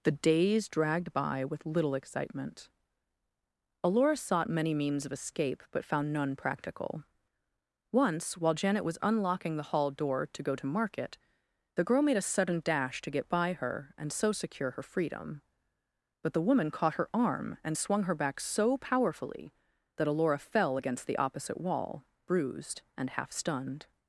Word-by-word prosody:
The 155 - +5
days 170 +8 +4
dragged 160 +4 0
by 135 -1 0
with 150 +4 -7
little 160 -3 +1
excitement. 135 0 -6 1.1
Alora 250 +12 +5
sought 175 -9 +1
many 160 -1 +1
means 145 -1 0
of 140 - -8
escape 140 +1 -3
but - - -2
found 150 -1 0
none 140 -2 -1
practical. - - -5 0.9
Once, 190 - +2
while 160 -2 +3
Janet 195 +5 +1
was 165 0 -2
unlocking 185 -6 +1
the 150 +1 -4
hall 145 -2 +3
door 140 -2 -1
to - - -10
go 140 -3 0
to 135 - -10
market, 215 +9 -2 0.6
the - - +3
girl 250 +4 +5
made 290 -2 +5
a 200 - +3
sudden 185 -3 +2
dash 135 -5 +1
to 160 - -7
get 145 - -2
by 175 0 +2
her 135 -4 -5
and 150 -1 -5
so 215 -1 +3
secure 160 -9 -4
her 135 - -9
freedom; 155 -2 -4 0.8
but 160 - -1
the 165 +1 +1
woman 255 - +5
caught 160 0 +1
her - - -1
arm 235 +1 +1
and 155 0 -2
swung 205 +6 +2
her 185 -1 +1
back 145 -3 -1
so 235 +6 +2
powerfully 255 -2 -1 0.5
that 155 - +1
Alora 150 -1 +3
fell 185 - +2
against 135 -2 -3
the - - -1
opposite 140 +3 -2
wall, 170 -5 -3 0.2
bruised 175 -8 -1
and 130 0 -3
half - - -4
stunned. 135 -2 -4
160 Hz, 165 wpm, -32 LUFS, 145-185 Hz, 1.1 s, The